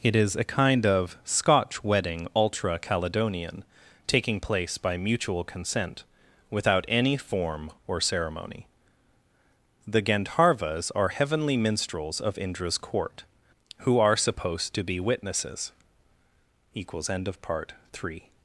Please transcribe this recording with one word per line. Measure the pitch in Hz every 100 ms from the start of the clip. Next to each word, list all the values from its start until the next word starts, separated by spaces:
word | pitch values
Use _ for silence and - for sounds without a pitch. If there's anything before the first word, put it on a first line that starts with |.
It | 117
is | 110 104
a | -
kind | - - 135 127
of | 107 95 90 -
Scotch | - - - 143 - -
Wedding | 104 101 87 82 85
ultra | 110 107 - 95 85
Caledonian | - 92 87 107 110 90 85 95 - _ - _ -
taking | 131 - 104
place | - 101 87 -
by | 95 90
mutual | 101 117 - 90
consent | 85 95 90 117 87 - - _ _ _ _
without | 107 107 95 -
any | 117 131 139
form | - 98 85 78 78 - -
or | 87
ceremony. | - 90 80 80 87 - - _ _ _ _ _ _ _ _ _ _ _ -
The | 110
Gandharvas | 104 104 95 - 175 123 80 80 -
are | 101 92
heavenly | - 143 156 151 131
minstrels | 110 104 - 82 78 -
of | 107 -
Indra's | 95 90 90 -
court, | - 104 82 - - _ _ _ _ -
who | - 123
are | 107 107
supposed | - - 90 85 -
to | -
be | 90 90
witnesses. | 98 127 98 - - - - _ _ _ _ _ _ _ _ _ _
equals | 110 90 85 76
END | 95 95
OF | 90
PART | - 80 80 - _
three. | - 87 80 _ _